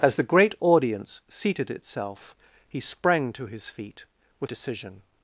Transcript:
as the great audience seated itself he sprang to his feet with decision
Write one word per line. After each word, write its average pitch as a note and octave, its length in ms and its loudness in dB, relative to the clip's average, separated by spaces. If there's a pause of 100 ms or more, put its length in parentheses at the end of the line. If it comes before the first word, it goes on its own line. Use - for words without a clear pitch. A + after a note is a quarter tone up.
as C#3 140 4
the D3+ 100 0
great G3 380 6
audience C3+ 640 2
seated F3+ 420 -2
itself - 640 -10 (320)
he C#3 140 -8
sprang D3+ 540 0
to C3 120 -10
his G#2+ 220 -12
feet - 380 -14 (340)
with C3+ 100 -6
decision G#2+ 540 -10 (220)